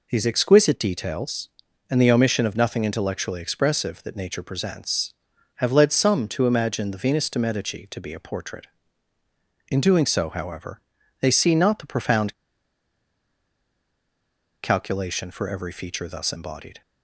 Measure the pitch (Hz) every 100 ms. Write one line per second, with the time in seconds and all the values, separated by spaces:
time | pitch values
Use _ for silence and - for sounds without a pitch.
0 | _ 117 117 - - 202 202 143 101 87
1 | 92 80 135 - - - _ _ _ 127
2 | 123 117 131 - 113 113 117 120 107 113
3 | 98 95 - 90 82 - 139 147 90 82
4 | - - 92 - - 92 104 - - -
5 | - _ _ _ _ - 123 139 147 -
6 | 208 190 107 - 123 120 113 - 101 92
7 | 131 151 - 127 117 107 - - 101 -
8 | 82 82 - 98 - - - _ _ _
9 | _ _ _ _ _ _ _ 135 156 180
10 | 139 - 82 82 85 80 - - _ _
11 | _ _ 135 - 175 160 185 214 - -
12 | - 113 104 _ _ _ _ _ _ _
13 | _ _ _ _ _ _ _ _ _ _
14 | _ _ _ _ _ _ - 95 - 98
15 | 92 - 90 - 95 98 90 - 87 -
16 | 85 85 - - 80 76 87 - _ _